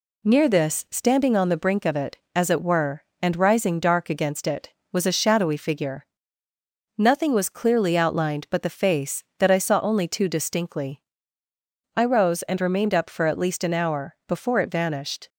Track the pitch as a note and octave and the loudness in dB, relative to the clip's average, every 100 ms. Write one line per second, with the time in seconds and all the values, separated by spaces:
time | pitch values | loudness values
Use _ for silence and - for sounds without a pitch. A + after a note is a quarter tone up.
0 | _ _ G#3 C4 D4+ F#3+ D#3 - - - | _ _ 2 4 4 2 2 -4 -8 -2
1 | A#3+ C4+ C4 G#3+ F3+ E3 F#3+ G3 E3+ D3 | 2 2 2 2 2 0 0 0 -2 -2
2 | C3+ - _ F3 F3+ D#3 F3 E3+ D3 D3 | -6 -12 _ -2 0 0 2 0 0 -6
3 | _ _ F3+ E3+ F#3+ A3+ - E3+ F3 F3 | _ _ -2 2 2 2 0 0 0 0
4 | - D3+ D3 D3 - D3 - _ _ F#3 | -2 -4 -4 -4 -6 -6 -10 _ _ -2
5 | F#3 F3 A3 A3 E3+ D3+ - D3 C#3+ C#3 | -2 0 2 2 2 -2 -4 -4 -6 -8
6 | _ _ _ _ _ _ _ _ _ - | _ _ _ _ _ _ _ _ _ 2
7 | G#3+ C#4+ D#4+ A3+ F#3+ - A#3 A#3+ F#3 E3+ | 2 4 2 0 -2 -2 0 2 2 2
8 | E3 - D#3 D3 - F3+ E3+ - G3 D#3 | 2 0 -2 -4 -4 -4 -4 -2 0 0
9 | C#3 - _ _ F#3+ F#3+ - G3+ G#3 G#3+ | -4 -10 _ _ 2 4 2 0 2 -2
10 | E3+ - F#3+ D#3 - F3 E3+ D#3 C3+ C#3 | -2 -2 -2 -2 -4 -6 -6 -6 -8 -10
11 | _ _ _ _ _ _ _ _ _ - | _ _ _ _ _ _ _ _ _ -2
12 | A#3+ B3 F3+ E3+ - F#3 F#3 F#3 G#3+ F3+ | 2 2 2 0 -4 -2 0 0 0 0
13 | - - D#3+ - F3+ - E3+ E3+ E3+ D3 | -2 -2 -2 0 -4 -2 -4 -2 -2 -4
14 | C#3+ _ - F3 - A#3+ F3+ E3+ E3+ C#3+ | -8 _ -8 -6 -2 -2 -2 -2 -4 -4
15 | D3+ - - | -8 -12 -14